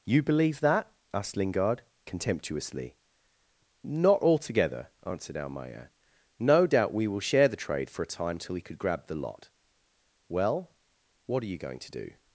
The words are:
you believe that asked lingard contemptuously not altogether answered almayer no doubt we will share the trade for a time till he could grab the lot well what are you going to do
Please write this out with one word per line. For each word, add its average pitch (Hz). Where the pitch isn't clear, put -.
you 135
believe 156
that 156
asked 101
lingard 95
contemptuously 73
not 170
altogether 104
answered 87
almayer 65
no 151
doubt 123
we 110
will 101
share 139
the 110
trade 69
for -
a 80
time 85
till 90
he 87
could -
grab 85
the 82
lot 58
well 110
what 123
are 110
you 92
going 64
to -
do 50